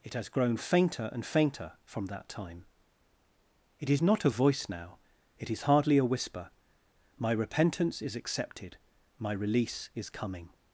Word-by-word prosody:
It - - -12
has - - -5
grown 120 -3 +1
fainter 175 -8 +2
and 115 - -6
fainter 150 -3 +1
from 100 -4 -7
that 100 0 -10
time. 85 -3 -11 1.1
It 145 - -6
is 145 +1 +4
not 205 +3 +4
a - - +8
Voice 135 +3 +3
now. 85 0 -10 0.4
It - - -9
is 110 - -4
hardly 145 0 +6
a 135 - +5
whisper: 125 +1 -4 0.7
my 115 0 0
repentance 155 - +1
is - - -5
accepted, - - -6 0.4
my 105 -1 -4
release 105 +4 -1
is - - -7
coming. 85 -2 -9
120 Hz, 155 wpm, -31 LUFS, 105-145 Hz, 1.1 s, a